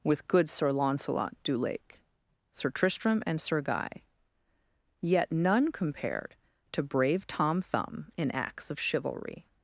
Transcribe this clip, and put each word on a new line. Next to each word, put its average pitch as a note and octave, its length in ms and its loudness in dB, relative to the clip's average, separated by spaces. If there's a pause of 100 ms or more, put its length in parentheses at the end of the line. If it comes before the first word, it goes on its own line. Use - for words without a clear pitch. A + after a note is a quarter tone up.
With D3+ 240 2
good E3+ 220 4
Sir C#3+ 220 0
Launcelot C#3 720 0
du C#3 120 0
Lake, - 440 -4 (520)
Sir - 200 -4
Tristram A3 560 2
and D#3+ 120 0
Sir D#3 220 0
Guy, - 420 -4 (1000)
Yet F3 280 2
none G3 420 4
compared - 640 -4 (360)
to D#3 100 -2
brave C#3+ 460 2
Tom D#3+ 320 2
Thumb - 560 -4
In D3 160 -2
acts - 380 -6
of D3 100 -8
chivalry. - 680 -4 (180)